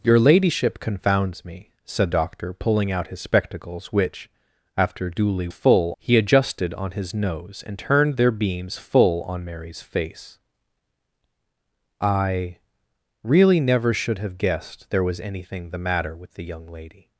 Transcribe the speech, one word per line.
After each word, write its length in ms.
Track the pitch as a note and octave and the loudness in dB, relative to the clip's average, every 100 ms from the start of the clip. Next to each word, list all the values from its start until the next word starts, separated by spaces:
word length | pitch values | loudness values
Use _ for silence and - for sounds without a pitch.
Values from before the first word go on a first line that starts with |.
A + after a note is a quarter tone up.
"Your 160 | A#2 A#2 | 6 6
Ladyship 600 | B2 F3+ F#3 - A#2+ - | 8 6 4 0 -2 -2
confounds 640 | - G2 G2+ G2 F#2+ F2+ | -6 -2 0 2 0 -4
me," 280 | F2+ F2+ - _ | -14 -16 -18 _
said 260 | - - F#2 | -10 -2 0
Doctor, 400 | E2+ D#2+ - F2+ | 2 -2 -6 -10
pulling 380 | F#2 A2+ G#2+ G2+ | -4 0 0 0
out 160 | F#2 F2 | -4 -6
his 140 | - | -10
spectacles, 720 | - G#2 - F2 F2 F2 - | 0 0 0 -14 -10 -12 -2
which, 380 | G#2 F#2 - - _ _ _ _ - | 0 0 -4 -20 _ _ _ _ 0
after 320 | F#2 - F#2 | 0 0 -6
duly 400 | E2+ G#2 F#2 F2 | -2 -2 0 -6
full, 460 | - C3+ G#2+ E2+ - | 0 4 4 2 -6
he 200 | - A#2 | 2 2
adjusted 580 | G#2 C3+ C3 - F2+ | 6 2 2 -4 -6
on 160 | - F#2+ | -4 -6
his 240 | G2 F#2 | -6 -6
nose, 480 | G#2+ G2+ E2 F2 F#2+ | -4 -2 -4 -10 -16
and 140 | - G2+ | -12 -12
turned 380 | - C#3+ D3 B2+ | 0 2 2 4
their 140 | B2 | 2
beams 460 | A2 G#2 F2+ F#2 - | 2 -2 -2 -8 -14
full 460 | - C3+ G2+ E2+ | 0 4 4 2
on 220 | E2+ F2+ | -6 -8
Mary's 360 | F2 E2 E2 - | -6 -10 -12 -16
face 580 | - F2+ D#2+ - - _ _ _ _ _ _ _ _ _ _ _ _ _ _ _ _ _ | -6 -4 -4 -10 -20 _ _ _ _ _ _ _ _ _ _ _ _ _ _ _ _ _
"I 600 | G#2 G2 G2 F#2 F2+ F2 _ _ _ _ _ _ | -2 0 0 -2 -6 -12 _ _ _ _ _ _
really 380 | A2 D#3+ F#3+ F3 | 2 4 6 4
never 340 | B2+ B2+ A#2 | 2 2 2
should 240 | A2+ - G2 | 0 -4 -4
have 180 | G2+ F2+ | -6 -2
guessed 540 | F#2+ E2+ - - - | -2 -2 -6 -20 -4
there 120 | G2 | -2
was 160 | F#2 F2+ | 0 -4
anything 520 | G2+ G2 F2+ F#2 F2 | -8 -10 -10 -12 -10
the 80 | F2+ | -8
matter 360 | F2+ F2 D#2 | -2 -2 -4
with 200 | D#2+ F2+ | -10 -16
the 100 | - | -14
young 220 | E2+ E2 E2 | -12 -12 -12
lady. 420 | E2 D#2+ G2 _ | -16 -16 -20 _